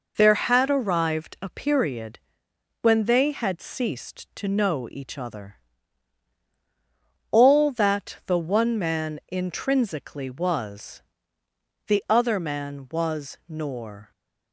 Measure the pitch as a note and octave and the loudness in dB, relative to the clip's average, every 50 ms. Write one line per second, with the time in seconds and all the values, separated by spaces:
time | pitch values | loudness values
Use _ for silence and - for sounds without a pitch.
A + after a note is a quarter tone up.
0 | _ _ _ - G#3+ G#3+ G#3+ - - - B3 B3+ C4 C4+ C#4+ C#4 A3+ G3+ F3+ E3+ | _ _ _ 4 6 6 6 4 2 2 2 2 4 2 0 0 2 0 0 2
1 | E3 D#3+ D#3 D#3 D#3 - - _ - F#3 _ - - C#4+ D4 C#4+ G#3 D3 B2+ A2+ | 2 0 -2 -4 -6 -8 -14 _ -12 -12 _ -6 -2 0 2 2 2 0 -4 -6
2 | A2 A2 A#2 - _ _ _ _ _ _ _ _ _ _ _ _ - A3+ A3 A3+ | -8 -10 -12 -16 _ _ _ _ _ _ _ _ _ _ _ _ 2 4 4 4
3 | G#3+ G#3 A#3+ B3+ C#4 D4+ C#4+ - A#3+ G3+ F3+ _ - - - - B3+ G#3+ C3+ - | 4 2 2 2 2 0 -2 -2 -2 -2 -2 _ -10 -16 -4 -2 -2 -2 -2 -4
4 | - - - - - _ _ - - G3 G3 G3+ G#3 G3 E3 C3+ B2 - - C#3 | -10 -16 -16 -18 -20 _ _ -6 -4 -2 0 2 2 2 0 -2 -4 -6 -8 -10
5 | C3+ - - C#3+ B2+ A#2 A2 G#2 G2+ G2+ - _ _ _ _ _ _ _ _ _ | -10 -8 -8 -8 -8 -6 -8 -10 -12 -12 -16 _ _ _ _ _ _ _ _ _
6 | _ _ _ _ _ _ _ _ _ _ _ _ _ _ _ _ _ _ _ _ | _ _ _ _ _ _ _ _ _ _ _ _ _ _ _ _ _ _ _ _
7 | _ _ _ _ _ _ - A3 B3 C4+ C#4+ D4 D4+ D4 B3 - G#3 G3+ G3 G3+ | _ _ _ _ _ _ 6 6 8 8 8 6 4 2 2 2 2 2 2 0
8 | _ - - - _ - F3+ F3 E3 D#3+ G3 A3 A#3 A#3 A#3 G#3+ F3+ E3 D#3+ D#3+ | _ -10 -18 -14 _ -2 0 0 0 0 2 2 2 2 0 0 -2 -2 -2 -2
9 | D#3 D#3 D#3 D3 _ _ F#3 F#3 F3+ F3+ - - - C4+ C#4 C4+ A#3+ G3 - C#3+ | -2 -4 -6 -8 _ _ -6 -4 -4 -4 -6 -6 -2 0 2 2 0 0 -4 -8
10 | _ - - D3 C3+ C3 B2+ C#3+ F3 F#3 E3 C3+ A2 G#2 G2+ G2+ - - - - | _ -8 -8 -8 -8 -8 -4 -2 -2 0 0 0 -2 -4 -8 -12 -14 -18 -20 -20
11 | _ _ _ _ _ _ _ _ _ _ _ _ _ _ _ _ _ - F3 G#3+ | _ _ _ _ _ _ _ _ _ _ _ _ _ _ _ _ _ 0 0 0
12 | - - G#3+ A#3+ A#3 A#3+ G#3+ F#3+ E3+ D3+ D3 D3 C#3+ C#3+ C#3+ C#3 C3+ B2 D#3+ E3 | 2 4 2 4 4 2 0 0 -2 -2 -4 -4 -4 -6 -8 -10 -10 -6 -2 -2
13 | E3 D#3+ D#3 D#3 C#3+ - - _ _ - D#3+ D#3 D#3 C#3+ C3 A#2+ A2+ G#2+ G#2 G2+ | 0 0 -2 -4 -6 -10 -16 _ _ -10 -6 -6 -4 -4 -4 -6 -8 -10 -12 -14
14 | G#2+ _ _ _ _ _ _ _ _ _ | -18 _ _ _ _ _ _ _ _ _